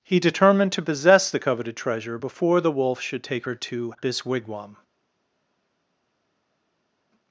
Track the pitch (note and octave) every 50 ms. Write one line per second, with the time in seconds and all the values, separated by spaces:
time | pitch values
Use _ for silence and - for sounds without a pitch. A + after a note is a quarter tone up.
0 | _ _ F#3+ F3+ F3 E3 D#3+ - F#3+ G3 G3+ G3 G3+ F#3+ - - D#3+ E3 D3+ C3+
1 | D3 F3 G3 F#3 - - - C3+ - C#3+ B2 A2+ A#2 A#2 A#2 - - C3+ A#2 A2+
2 | G#2+ A#2 A#2 A#2 C3+ B2+ - - F3+ E3+ F3 F3+ E3 E3 D3+ C3+ C3 B2+ B2+ -
3 | - - C#3 B2 - - C3+ A#2+ - C3 A#2+ A#2 - - B2+ A#2+ A#2+ A#2 A2 _
4 | - C3 A#2+ - - B2+ C3 B2+ A2 G#2+ G#2+ G#2 G#2 G2+ G#2 _ _ _ _ _
5 | _ _ _ _ _ _ _ _ _ _ _ _ _ _ _ _ _ _ _ _
6 | _ _ _ _ _ _ _ _ _ _ _ _ _ _ _ _ _ _ _ _
7 | _ _ _ A3+ _ _